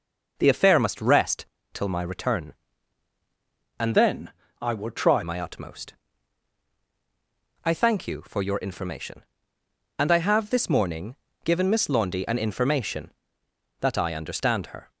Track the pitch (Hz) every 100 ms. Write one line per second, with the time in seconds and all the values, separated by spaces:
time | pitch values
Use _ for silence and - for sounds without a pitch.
0 | _ _ _ _ 139 - 196 160 113 -
1 | 110 139 90 - - _ _ - 101 87
2 | 87 90 131 104 76 - _ _ _ _
3 | _ _ _ _ _ _ _ _ 113 113
4 | 226 - 87 _ _ _ 123 110 110 -
5 | 170 127 85 87 85 - - - - _
6 | _ _ _ _ _ _ _ _ _ _
7 | _ _ _ _ _ _ 165 170 233 214
8 | - 73 - 104 98 101 101 - 92 73
9 | - - _ _ _ _ _ _ _ -
10 | 151 170 170 214 208 254 - 135 92 80
11 | 98 135 _ _ - 170 185 220 - 127
12 | 95 92 - 117 110 - 127 147 104 -
13 | - _ _ _ _ _ _ _ 135 107
14 | 85 80 80 - 127 113 90 - - _